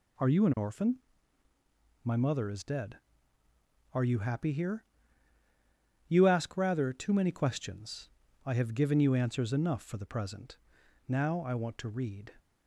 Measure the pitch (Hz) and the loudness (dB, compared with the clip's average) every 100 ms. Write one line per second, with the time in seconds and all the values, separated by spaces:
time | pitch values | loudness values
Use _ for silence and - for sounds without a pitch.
0 | _ _ 131 165 214 120 104 - 214 254 | _ _ 2 4 4 2 -2 -2 -2 -2
1 | _ _ _ _ _ _ _ _ _ _ | _ _ _ _ _ _ _ _ _ _
2 | 117 117 131 147 104 101 - 143 104 - | -2 0 2 0 -2 -6 -6 -6 -6 -14
3 | _ _ _ _ _ _ _ _ _ 127 | _ _ _ _ _ _ _ _ _ 0
4 | 123 120 107 117 160 143 175 220 _ _ | 2 2 0 -2 -2 -2 -2 -4 _ _
5 | _ _ _ _ _ _ _ _ _ _ | _ _ _ _ _ _ _ _ _ _
6 | _ 170 190 180 - - 185 170 131 127 | _ 6 8 6 0 -2 0 0 0 -2
7 | - 202 185 175 139 - - 95 107 - | 0 2 2 0 -2 -2 -10 -12 -14 -16
8 | - _ _ _ 135 123 117 113 143 147 | -16 _ _ _ -4 -2 -2 0 2 4
9 | 139 127 123 - 113 139 170 123 - 101 | 4 4 0 -2 -2 0 0 -2 -6 -10
10 | 101 120 98 95 - - _ _ _ _ | -6 -6 -6 -10 -16 -20 _ _ _ _
11 | - 131 147 175 131 120 117 - 113 113 | -4 -2 0 -2 -4 -4 -4 -6 -8 -6
12 | 120 98 104 - _ _ | -6 -8 -16 -20 _ _